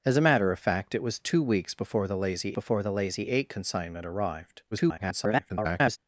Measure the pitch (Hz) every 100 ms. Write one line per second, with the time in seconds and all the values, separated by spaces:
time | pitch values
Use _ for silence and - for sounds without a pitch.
0 | 135 131 160 127 95 92 - 90 - 117
1 | 123 - - 170 135 101 - - 101 110
2 | 98 98 95 90 98 101 - 107 101 101
3 | 98 90 104 127 - - 92 95 85 85
4 | 85 95 98 78 82 - _ 107 170 -
5 | 95 - 107 120 - 92 80 87 117 -